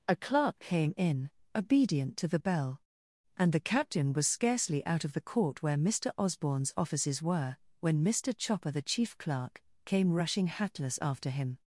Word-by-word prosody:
A 185 - +5
clerk 285 - +1
came 160 -4 0
in, 145 -7 0 0.3
obedient 210 - +3
to 175 - -1
the 170 +1 +1
bell; 145 -6 -2 0.6
and 180 -3 +4
the 165 - +4
Captain 185 - +1
was 150 0 +3
scarcely 235 - +2
out 165 -1 0
of 150 - -5
the 160 - -3
court 155 - -1
where 150 -2 +1
Mister 205 - +1
Osborne's 150 -7 -1
offices 150 -4 0
were, 160 -6 -1 0.2
when 160 -3 +2
Mister 230 - +2
Chopper 200 -8 -2
the 145 0 -3
chief 230 - 0
clerk 130 -6 -5 0.2
came 190 -2 +3
rushing 175 +3 +1
hatless 155 -8 -3
after 140 -1 -3
him. 130 -1 -4
165 Hz, 170 wpm, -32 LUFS, 140-195 Hz, 0.6 s, A